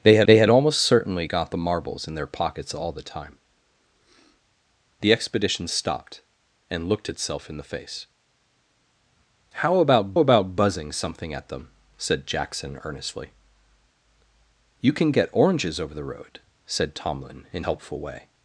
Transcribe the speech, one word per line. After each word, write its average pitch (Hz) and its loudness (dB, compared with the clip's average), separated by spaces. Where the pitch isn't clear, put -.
They 107 10
had 107 6
they 110 10
had 110 6
almost 139 4
certainly 92 2
got 82 -4
the 98 -4
marbles 85 -4
in 80 -10
their 73 -6
pockets 85 -6
all 80 -6
the 78 -14
time. 73 -16
The 104 6
expedition - -2
stopped, - -6
and 85 -6
looked 104 0
itself - -8
in 78 -10
the 73 -12
face. - -12
"How 180 2
about 117 2
about 107 4
buzzing 90 0
something 80 -8
at 69 -12
them?" 65 -14
said 71 -4
Jackson 73 -6
earnestly. 73 -12
"You 123 4
can 156 2
get 123 2
oranges 139 2
over 76 -8
the 76 -10
road," - -14
said - -4
Tomlin 69 -8
in 85 -6
helpful 78 -6
way. 73 -12